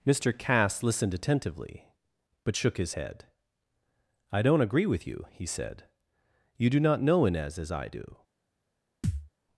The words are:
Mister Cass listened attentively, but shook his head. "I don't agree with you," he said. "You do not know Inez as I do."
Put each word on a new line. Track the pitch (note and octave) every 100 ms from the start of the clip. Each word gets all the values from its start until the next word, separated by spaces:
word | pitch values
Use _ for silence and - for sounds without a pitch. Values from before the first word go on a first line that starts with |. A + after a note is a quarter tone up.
Mister | - C#3 B2
Cass | A2 - A#2+ G2+ -
listened | A#2+ A2 G2+
attentively, | F2+ - C#3+ F#2+ D2 G1+ G1+ _ _ _ _ _ _
but | - -
shook | B2 -
his | F2
head. | - B1 - - _ _ _ _ _ _ _ _ _ _
"I | G2+
don't | B2 D#3+
agree | G#2+ C3 G3+
with | F#2 -
you," | C#2+ D#2+
he | - F2
said. | - A1 G1+ _ _ _ _ _ _ _ _
"You | A#2+
do | C#3+
not | D#3 D3
know | C#3 F3+ A2+
Inez | E2+ D2 E2+
as | D#2+
I | D#2+ A1+
do." | A#1+ - - _ _ _ _ _ _ _ _ - - - _ _